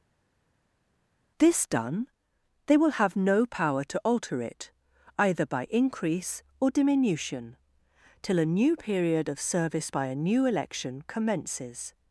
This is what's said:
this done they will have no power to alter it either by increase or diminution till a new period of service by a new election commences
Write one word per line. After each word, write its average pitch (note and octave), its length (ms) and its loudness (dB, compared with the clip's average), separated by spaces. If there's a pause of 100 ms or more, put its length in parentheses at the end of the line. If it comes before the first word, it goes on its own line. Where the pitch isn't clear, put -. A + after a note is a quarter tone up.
(1400)
this E4 280 4
done C#3+ 400 -2 (600)
they D4 100 6
will D4+ 140 6
have G#3 260 0
no G3 280 4
power D3 400 -2
to - 200 -6
alter A3 360 -2
it - 300 -10 (480)
either F#3 260 2
by C3 240 -4
increase F#3 720 -2 (180)
or C4+ 100 2
diminution A3+ 880 0 (640)
till F#3 160 2
a D#3+ 60 4
new A3 320 2
period E3+ 520 0
of C#3+ 120 -8
service E3 500 -2
by C#3 180 -2
a C3 100 -6
new G#3 300 0
election D3 600 -4
commences E3 840 -6 (160)